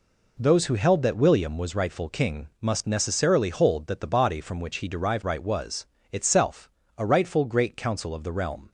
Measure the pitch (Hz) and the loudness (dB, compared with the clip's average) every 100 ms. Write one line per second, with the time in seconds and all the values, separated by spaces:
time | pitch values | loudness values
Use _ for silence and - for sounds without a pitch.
0 | _ _ _ - 123 175 170 110 151 185 | _ _ _ -2 4 4 4 2 4 4
1 | 123 101 151 131 78 78 87 101 92 - | 2 4 4 4 2 -4 -4 -2 -4 -4
2 | 82 - 117 73 71 _ 110 107 - 104 | -8 -2 -2 -4 -12 _ -4 -2 -2 -2
3 | - - 147 180 98 - 127 78 76 98 | -2 0 2 2 0 2 2 2 -4 -8
4 | 80 120 120 80 - 87 82 - 92 87 | -2 0 0 -2 -6 -8 -6 -6 -6 -4
5 | 95 113 92 78 87 98 60 - - _ | -2 -2 -4 -4 -2 -4 -4 -10 -12 _
6 | _ - - 185 113 - - _ _ - | _ -6 2 2 2 -4 -20 _ _ -6
7 | 107 156 180 160 135 117 123 - 120 101 | 2 2 2 0 2 2 0 -2 -4 -4
8 | 82 80 80 87 87 67 - | -6 -6 -4 -4 -4 -6 -14